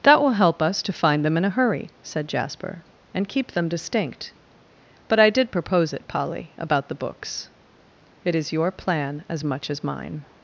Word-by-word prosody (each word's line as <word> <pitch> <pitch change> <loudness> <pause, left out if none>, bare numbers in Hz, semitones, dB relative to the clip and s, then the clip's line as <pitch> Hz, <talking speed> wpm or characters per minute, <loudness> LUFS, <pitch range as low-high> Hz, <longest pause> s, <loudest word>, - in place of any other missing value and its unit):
"That 290 +2 +10
will 285 -2 +5
help 175 -8 +4
us 160 +5 +2
to 195 - -2
find 150 -3 +3
them 155 +1 +2
in 175 - +2
a - - +3
hurry," 240 +1 +1
said 150 -1 -5
Jasper, 185 +3 -5 0.3
"and 195 +2 -1
keep 265 +5 -2
them 170 -1 0
distinct; 170 +7 -3 0.7
but 220 - +4
I 215 0 +10
did 255 +2 +2
propose 175 -2 +1
it, - - -8
Polly, - - -4
about - - 0
the - - -5
books. - - -7 0.7
It 175 -2 +1
is 155 -2 -1
your 160 +3 +1
plan 150 -6 -3
as 160 -2 -4
much 140 0 -3
as 145 0 -5
mine." 150 -1 -6
170 Hz, 190 wpm, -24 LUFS, 155-200 Hz, 0.7 s, That